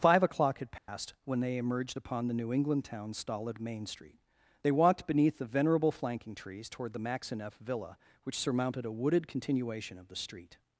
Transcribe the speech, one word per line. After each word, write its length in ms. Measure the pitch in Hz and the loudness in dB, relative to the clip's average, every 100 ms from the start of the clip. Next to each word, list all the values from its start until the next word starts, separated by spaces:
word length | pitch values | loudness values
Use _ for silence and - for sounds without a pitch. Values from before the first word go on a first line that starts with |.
Five 220 | 170 185 | 8 8
o'clock 340 | 180 - 143 - | 4 4 2 0
had 140 | 127 | -8
passed 420 | - - 101 - - | -10 -12 -10 -10 -12
when 160 | - 127 | -2 0
they 180 | 127 123 | 0 0
emerged 400 | 120 123 127 123 | 0 -2 -2 -6
upon 320 | - 123 120 | -4 -2 -2
the 40 | |
New 200 | 120 117 | -2 0
England 320 | 127 143 143 | 0 2 0
town's 320 | - 110 107 107 | -2 -8 -8 -8
stolid 420 | - 107 117 107 | -6 -4 -6 -6
main 260 | 113 110 | -6 -6
street. 320 | 107 - 76 - _ _ _ _ | -8 -12 -16 -20 _ _ _ _
They 100 | 143 | 2
walked 340 | 139 175 185 - | 6 6 6 2
beneath 320 | 147 151 - | 4 4 2
the 80 | 120 | -2
venerable 440 | 135 151 165 156 | 2 4 4 4
flanking 440 | - 127 120 113 | 0 -6 -4 -8
trees 340 | 101 98 95 113 | -12 -10 -10 -12
toward 240 | - 120 | -8 -8
the 80 | 110 | -4
Maxineff 540 | 117 127 - 110 107 - | -4 -4 -6 -6 -8 -10
villa, 340 | 110 123 85 - _ _ | -6 -4 -6 -14 _ _
which 140 | - - | -10 -4
surmounted 460 | 151 123 127 127 | 0 2 2 -2
a 80 | 113 | -6
wooded 340 | 110 135 170 165 | -2 2 2 2
continuation 680 | 131 - 131 120 110 - 92 | -6 0 0 0 -6 -10 -14
of 120 | 92 | -14
the 80 | 92 | -12
street. 420 | - 101 87 - _ | -10 -12 -16 -20 _